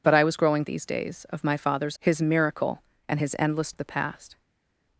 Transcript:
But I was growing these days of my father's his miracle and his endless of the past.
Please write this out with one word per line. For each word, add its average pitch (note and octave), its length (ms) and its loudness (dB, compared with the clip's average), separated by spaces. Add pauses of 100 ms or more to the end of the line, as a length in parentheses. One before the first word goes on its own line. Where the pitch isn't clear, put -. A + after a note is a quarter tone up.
But D3+ 100 6
I D3+ 100 6
was D#3+ 140 0
growing D3+ 280 2
these - 200 -8
days - 440 -8
of E3 140 -8
my D3 140 0
father's D3 420 -2
his E3 220 2
miracle D#3 600 0 (260)
and D3 120 -2
his D3 220 -2
endless D3+ 340 -2
of - 80 -18
the - 80 -8
past. - 500 -8 (640)